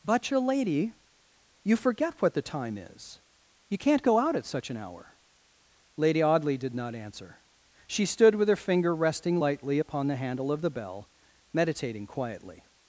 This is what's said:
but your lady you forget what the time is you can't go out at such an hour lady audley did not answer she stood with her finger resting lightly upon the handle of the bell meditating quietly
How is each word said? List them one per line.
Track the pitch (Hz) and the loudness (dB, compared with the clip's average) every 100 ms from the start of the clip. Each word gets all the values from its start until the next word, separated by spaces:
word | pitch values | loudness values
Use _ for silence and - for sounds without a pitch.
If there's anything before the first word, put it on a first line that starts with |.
but | - 240 - | 2 0 2
your | 269 | 0
lady | 254 269 226 143 220 - _ _ _ _ _ _ | 0 0 0 0 -2 -6 _ _ _ _ _ _
you | 196 | 0
forget | 226 254 220 320 - | 2 2 0 -4 2
what | 180 | 0
the | - | 0
time | - 147 120 101 | -4 -6 -4 -6
is | 87 - - - _ _ _ _ _ | -10 -18 -20 -20 _ _ _ _ _
you | 202 | -2
can't | 277 294 | 2 4
go | 254 226 | 4 4
out | 285 | 2
at | 196 | -2
such | - 135 - | -4 -8 -6
an | 117 | -10
hour | 98 85 - _ _ _ _ _ _ _ _ - | -10 -14 -18 _ _ _ _ _ _ _ _ 0
lady | 156 160 | 2 4
audley | 156 160 147 135 | 4 4 2 -2
did | 131 | -4
not | 120 120 | -6 -8
answer | 113 107 - 90 - _ _ _ _ - | -8 -12 -14 -18 -20 _ _ _ _ -8
she | - | -2
stood | 202 - 220 | -2 6 6
with | 208 208 | 6 2
her | |
finger | 202 - 180 175 | 2 2 2 2
resting | 165 160 - 175 175 | 2 0 0 -2 2
lightly | 147 143 135 143 | 0 -2 -2 -2
upon | 156 147 139 | -2 -2 -2
the | |
handle | 131 131 127 139 | -2 -4 -4 -4
of | 151 | -2
the | 170 | -2
bell | 123 98 95 - _ _ _ _ | -4 -10 -12 -16 _ _ _ _
meditating | 160 165 151 127 110 101 | -2 -2 -2 -6 -8 -8
quietly | - 120 101 95 78 _ _ | -6 -6 -8 -14 -20 _ _